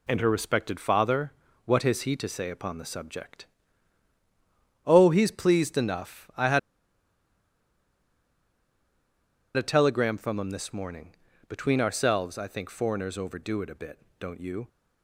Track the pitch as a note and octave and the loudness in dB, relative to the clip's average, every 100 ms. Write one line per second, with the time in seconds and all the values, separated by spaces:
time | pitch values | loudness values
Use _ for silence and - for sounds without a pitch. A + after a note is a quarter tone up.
0 | - A#2+ A2+ G#2+ - A2+ - F#2 - G2+ | -2 0 2 0 0 -2 0 -8 2 2
1 | A2 C3+ D3 _ _ _ - B2 C3+ A#2 | 4 0 -4 _ _ _ 0 2 2 -2
2 | C3 C#3 G2+ - F2+ F2 G2 E2 E2 F2+ | -4 -6 -6 -8 -10 -8 -10 -10 -10 -12
3 | D#2+ - - - - _ _ _ _ _ | -10 -12 -14 -20 -20 _ _ _ _ _
4 | _ _ _ _ _ _ _ _ - E3+ | _ _ _ _ _ _ _ _ 8 8
5 | F#3 E3 A3 - F3+ F3 D3 C#3+ A2+ F2+ | 10 6 2 2 2 4 2 -2 -2 -4
6 | F#2 - - - B2+ C#3 _ _ _ _ | -8 -18 -16 -2 0 0 _ _ _ _
7 | _ _ _ _ _ _ _ _ _ _ | _ _ _ _ _ _ _ _ _ _
8 | _ _ _ _ _ _ _ _ _ _ | _ _ _ _ _ _ _ _ _ _
9 | _ _ _ _ _ C3+ - D3+ C#3+ B2 | _ _ _ _ _ -4 2 4 4 2
10 | A#2 G#2+ A#2 G#2 G2 F#2+ - G#2 F#2 E2+ | -2 -2 -4 -4 -6 -8 -8 -8 -8 -10
11 | F2 _ _ _ _ - C#3 C3 A2 - | -16 _ _ _ _ -6 -2 0 0 0
12 | B2+ G#2 F2+ F2+ G2+ G#2+ F#2+ - A#2 G#2 | 0 0 -2 -8 -10 -10 -12 -4 -4 -2
13 | F#2+ F#2+ F#2 F2 - G#2+ F2 D#2 D#2 - | -4 -6 -8 -8 -6 -6 -6 -12 -14 -16
14 | _ _ F2+ F2 F2+ F#2 A#2+ _ _ _ | _ _ -12 -10 -8 -8 -10 _ _ _